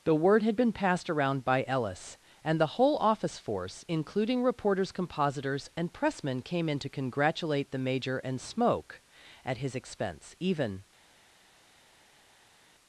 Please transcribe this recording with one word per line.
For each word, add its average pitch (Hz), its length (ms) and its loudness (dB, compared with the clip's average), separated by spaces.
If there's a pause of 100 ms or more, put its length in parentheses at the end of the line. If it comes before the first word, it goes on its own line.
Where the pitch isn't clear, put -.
The 160 120 4
word 190 260 6
had 220 140 2
been 240 160 4
passed 180 400 0
around 139 320 2
by 131 240 2
Ellis, 120 500 -4 (260)
and 160 160 2
the 156 140 2
whole 277 240 4
office 208 400 0
force, 92 500 -6
including 208 540 0
reporters, 202 500 0
compositors, 143 840 -2
and 170 160 -4
pressmen, 139 480 -2
came 170 260 -2
in 147 120 -2
to 135 100 -8
congratulate 143 800 0
the 139 80 -6
major 131 400 -2
and 131 240 -4
smoke 180 600 -2 (440)
at 127 120 -2
his 131 180 -4
expense. - 640 -8
Even 135 460 -2 (2000)